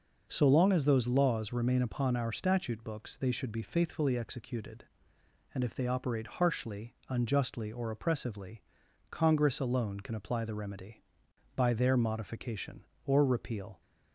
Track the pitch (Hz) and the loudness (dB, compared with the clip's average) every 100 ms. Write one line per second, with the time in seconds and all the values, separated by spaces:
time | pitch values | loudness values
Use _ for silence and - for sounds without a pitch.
0 | _ _ _ - 143 147 196 180 139 135 | _ _ _ 2 6 8 6 4 4 4
1 | 117 127 139 113 107 120 120 127 127 - | 4 4 4 2 -2 0 2 2 0 0
2 | 131 123 117 - 185 185 - 113 113 110 | 0 0 -2 -2 0 0 0 -6 -6 -10
3 | - - 127 123 120 113 110 170 170 - | -12 -4 -2 -2 -4 -6 -2 -2 -2 0
4 | 147 123 113 - - 117 110 113 - _ | 0 0 -4 -10 -6 -8 -8 -16 -20 _
5 | _ _ _ _ _ 131 123 - 123 127 | _ _ _ _ _ -4 -2 -2 -2 -2
6 | 127 113 110 - 175 - 117 101 117 _ | -2 -4 -6 0 0 2 -6 -8 -10 _
7 | - 123 117 143 127 - 107 120 113 110 | -4 -2 2 2 0 -4 -6 -6 -6 -4
8 | - 156 123 104 95 110 _ _ _ _ | -2 -2 -4 -6 -12 -14 _ _ _ _
9 | _ - 160 151 147 - 127 127 110 98 | _ 0 4 4 2 2 0 0 -2 -4
10 | - 110 - 117 110 104 101 98 98 - | -6 -8 -4 -4 -2 -4 -6 -8 -12 -18
11 | _ _ _ _ _ - 123 113 123 131 | _ _ _ _ _ 0 2 4 2 2
12 | 113 110 - 113 - 107 - 101 - _ | 2 -2 -6 -8 -6 -6 -8 -12 -20 _
13 | - 139 139 120 - 107 98 98 _ _ | 0 2 4 0 -2 -8 -8 -14 _ _
14 | _ | _